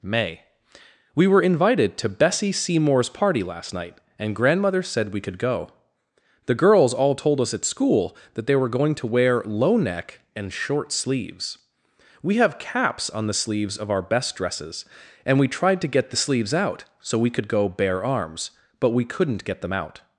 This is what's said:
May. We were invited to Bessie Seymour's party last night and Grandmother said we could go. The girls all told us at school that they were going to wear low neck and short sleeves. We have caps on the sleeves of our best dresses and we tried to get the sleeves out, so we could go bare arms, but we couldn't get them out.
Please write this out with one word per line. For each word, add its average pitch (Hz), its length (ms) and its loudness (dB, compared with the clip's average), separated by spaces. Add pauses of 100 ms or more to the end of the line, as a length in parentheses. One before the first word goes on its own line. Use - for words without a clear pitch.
May. 98 440 -4 (680)
We 180 140 4
were 190 160 6
invited 175 560 2
to 113 100 -2
Bessie 180 420 0
Seymour's 151 580 2
party 175 340 0
last 85 280 -10
night 87 260 -10 (200)
and 107 180 -4
Grandmother 185 460 2
said 113 320 -4
we 104 80 -4
could 92 160 -8
go. 117 320 -4 (760)
The 123 80 2
girls 165 380 6
all 139 200 2
told 143 260 2
us 120 140 -2
at 107 120 -6
school 165 500 0 (180)
that 113 140 -6
they 139 80 2
were 131 140 0
going 143 260 0
to 127 120 -6
wear 123 360 2
low 127 340 2
neck 92 440 -4 (140)
and 101 160 -8
short - 400 -4
sleeves. - 680 -6 (640)
We 202 140 0
have 214 220 2
caps - 500 -4
on 110 180 -4
the 104 60 -2
sleeves 104 440 -2
of 104 140 -6
our 98 100 0
best 113 340 -2
dresses 82 500 -8 (380)
and 135 160 2
we 139 80 4
tried 180 340 0
to 165 60 -2
get 131 220 0
the - 80 -6
sleeves 117 360 0
out, 165 320 -4 (140)
so - 200 -2
we 120 100 4
could 120 180 -4
go 104 220 2
bare 92 340 0
arms, 98 480 -4 (280)
but 123 120 4
we 120 140 2
couldn't 127 400 -2
get 95 160 -6
them 90 120 -4
out. 92 280 -6 (180)